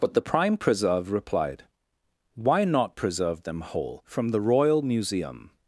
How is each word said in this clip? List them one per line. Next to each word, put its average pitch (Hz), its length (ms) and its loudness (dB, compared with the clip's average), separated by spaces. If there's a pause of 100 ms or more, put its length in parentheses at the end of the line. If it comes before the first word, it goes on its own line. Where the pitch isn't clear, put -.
But - 140 -2
the 117 60 6
Prime 190 380 2
Preserve 92 540 2
replied," 82 540 -2 (680)
Why 143 300 2
not 139 300 0
preserve 85 480 -2
them 82 180 -8
whole 67 460 -8
from 120 220 -4
the 110 120 0
royal 143 400 4
museum?" 95 680 -4 (160)